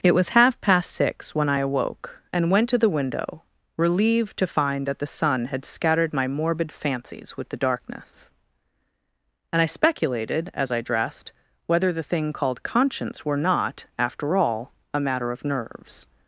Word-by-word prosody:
It 180 Hz, -1 st, +7 dB
was 180 Hz, 0 st, +3 dB
half 240 Hz, +1 st, +7 dB
past 180 Hz, -3 st, +4 dB
six -, -, -2 dB
when 150 Hz, -1 st, +2 dB
I 140 Hz, -1 st, +2 dB
awoke 135 Hz, 0 st, -3 dB
and 170 Hz, -1 st, +1 dB
went 215 Hz, +6 st, +4 dB
to 245 Hz, -, +4 dB
the 225 Hz, -1 st, +5 dB
window, 145 Hz, -, -3 dB, 0.3 s
relieved 210 Hz, +7 st, +2 dB
to 185 Hz, -, +1 dB
find 140 Hz, -3 st, 0 dB
that 140 Hz, -, -3 dB
the 145 Hz, -3 st, -5 dB
sun 130 Hz, -6 st, +1 dB
had 130 Hz, 0 st, -3 dB
scattered 160 Hz, -1 st, +1 dB
my 135 Hz, -2 st, +1 dB
morbid 155 Hz, +3 st, -1 dB
fancies 130 Hz, -5 st, -6 dB
with -, -, -8 dB
the -, -, -6 dB
darkness; -, -, -4 dB, 1.2 s
and 165 Hz, 0 st, +4 dB
I -, -, +5 dB
speculated, 160 Hz, -, 0 dB
as 135 Hz, -3 st, -2 dB
I 120 Hz, -, +1 dB
dressed, 115 Hz, -1 st, -3 dB, 0.3 s
whether 175 Hz, +2 st, +3 dB
the 165 Hz, -3 st, -5 dB
thing 155 Hz, -3 st, -1 dB
called 130 Hz, -5 st, -2 dB
conscience 260 Hz, -, -1 dB
were 145 Hz, -1 st, 0 dB
not, 175 Hz, +5 st, 0 dB
after 145 Hz, +8 st, 0 dB
all, 120 Hz, -, 0 dB, 0.2 s
a 145 Hz, -, +1 dB
matter 130 Hz, -3 st, -1 dB
of 120 Hz, -, -10 dB
nerves. 140 Hz, -6 st, -6 dB
150 Hz, 170 wpm, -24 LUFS, 135-180 Hz, 1.2 s, It